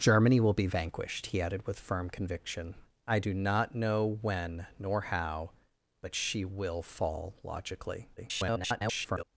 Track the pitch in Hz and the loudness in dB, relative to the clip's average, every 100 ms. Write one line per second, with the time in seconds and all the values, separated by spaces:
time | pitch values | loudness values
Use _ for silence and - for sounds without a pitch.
0 | - 110 117 127 110 101 95 92 82 - | 8 8 8 8 6 4 2 0 -2 -4
1 | - - - 95 87 95 - - - 92 | -6 -6 -4 -2 0 -2 -4 -8 -4 -4
2 | 90 - 92 87 - - 85 - - _ | -4 -4 -4 -4 -6 -8 -8 -12 -18 _
3 | - 110 104 95 98 104 113 123 110 107 | 0 2 2 0 2 2 2 0 2 2
4 | 107 107 107 92 85 85 90 - 98 104 | 2 0 0 0 -2 -6 -10 -8 -2 -2
5 | - 90 82 80 82 - _ _ _ _ | 0 -2 0 -4 -6 -12 _ _ _ _
6 | 92 - - 113 92 95 92 85 82 - | -8 -4 -2 -2 -4 -4 -2 -4 -6 -2
7 | 82 82 85 - - 82 - 95 - 90 | -2 -2 -8 -10 -8 -8 -8 -8 -6 -8
8 | - - - - 95 117 90 - 107 - | -10 -16 -8 -4 0 0 -2 -2 -2 -4
9 | - 92 - | -4 -4 -4